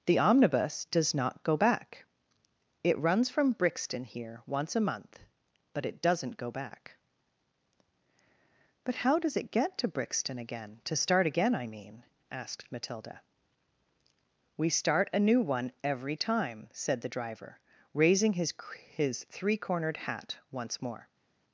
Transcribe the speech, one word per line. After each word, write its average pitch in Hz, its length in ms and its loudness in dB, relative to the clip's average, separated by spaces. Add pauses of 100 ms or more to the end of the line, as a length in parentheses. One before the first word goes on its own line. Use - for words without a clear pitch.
"The 175 100 6
omnibus 151 680 4
does - 280 2
not 127 300 -2
go 156 120 4
back. - 500 0 (800)
It 170 140 4
runs 180 320 2
from 277 220 2
Brixton 170 520 -2
here 117 440 -10
once 139 280 -4
a 226 60 2
month, 131 380 -4 (540)
but 143 120 -4
it - 160 -8
doesn't 165 360 0
go 120 120 -6
back." 120 460 -12 (1900)
"But 247 120 -2
how 285 240 2
does 320 180 0
it - 140 -4
get 277 260 0
to 240 100 0
Brixton 127 520 -4
again, 117 460 -10
to 160 100 -2
start 180 320 4
again, 170 260 2
I 127 140 -2
mean," 107 360 -12 (280)
asked - 400 -10
Matilda. 117 500 -10 (1400)
"We 160 120 2
start 165 440 2
a 202 60 2
new 214 200 6
one 127 320 0 (120)
every 139 320 -2
time," 147 560 -4
said 127 300 -2
the 123 140 -6
driver, 117 440 -8 (340)
raising 185 400 6
his 170 220 -2 (400)
his 135 300 0
three 208 320 -2
cornered 165 400 -4
hat - 420 -10 (100)
once 120 320 -8
more. 120 280 -8 (440)